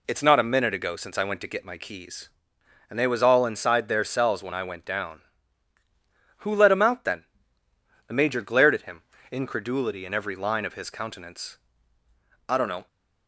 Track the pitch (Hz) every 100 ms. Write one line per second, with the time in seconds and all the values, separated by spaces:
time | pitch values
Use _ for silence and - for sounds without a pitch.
0 | - 117 147 139 117 131 117 95 90 87
1 | 101 95 98 98 98 104 90 90 - 98
2 | 87 - - _ _ _ _ _ _ 107
3 | 127 120 123 127 120 107 123 120 110 107
4 | 104 123 120 95 92 90 92 85 - 95
5 | 87 78 _ _ _ _ _ _ _ _
6 | _ _ _ _ 208 208 208 190 220 247
7 | - 85 _ _ _ _ _ _ _ _
8 | _ 117 151 123 101 120 147 117 - 85
9 | _ _ - 127 131 113 104 135 117 98
10 | 92 104 101 95 101 110 98 - 90 -
11 | 113 104 87 87 - - _ _ _ _
12 | _ _ _ _ - 131 113 90 - _
13 | _ _